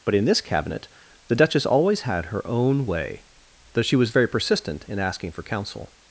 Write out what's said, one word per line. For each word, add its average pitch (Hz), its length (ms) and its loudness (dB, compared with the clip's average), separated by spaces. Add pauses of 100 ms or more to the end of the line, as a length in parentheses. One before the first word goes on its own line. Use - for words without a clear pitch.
But 104 100 2
in 101 100 4
this 190 160 2
cabinet 80 460 -4 (400)
the 120 80 2
Duchess 147 320 2
always 180 360 2
had 90 260 -2
her - 200 -6
own 127 400 0
way, 82 380 -4 (500)
though 117 80 2
she - 140 2
was 120 160 4
very 123 160 4
persistent 110 600 -2
in 101 120 -6
asking 92 340 -4
for 92 100 -12
counsel. 101 480 -8 (200)